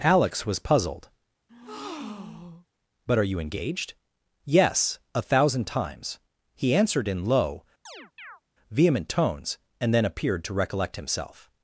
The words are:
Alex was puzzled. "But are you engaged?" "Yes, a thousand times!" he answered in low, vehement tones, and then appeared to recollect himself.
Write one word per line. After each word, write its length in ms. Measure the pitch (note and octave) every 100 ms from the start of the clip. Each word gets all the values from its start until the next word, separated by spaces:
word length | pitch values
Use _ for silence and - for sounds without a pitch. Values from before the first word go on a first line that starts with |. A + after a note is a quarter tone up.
Alex 440 | D3+ F#3 G#2 - -
was 100 | F#2+
puzzled. 520 | - D3 E2+ C#2 - _ _ _ _ - G#4 G#4 G#4 D#4 G#3+ G#3 F3 D#3+ F3 E3 _ _ _ _
"But 140 | - A#2
are 60 |
you 160 | G2+ F#2
engaged?" 540 | D#2 C2+ G2 F3+ - - _ _ _ _
"Yes, 560 | - D#3+ C3+ - - - _
a 80 | B2
thousand 460 | - C3 D3 B2 A2
times!" 540 | C3 E2 C#2 - - _ _ _
he 220 | _ C3
answered 320 | D3+ A3 D3 G2+
in 160 | F#2
low, 400 | F#2+ C3 D#2+ D#2 _ _ - A4 B3+ - - - _ _ _
vehement 380 | A2 F3 B2 D2+
tones, 500 | - C#3+ D2 - - _ _
and 140 | A#2
then 100 | A#2
appeared 400 | G#2 - C#3 F2+
to 100 | -
recollect 440 | G2 F#2 G2 F2+ -
himself. 520 | D#2 - - - - _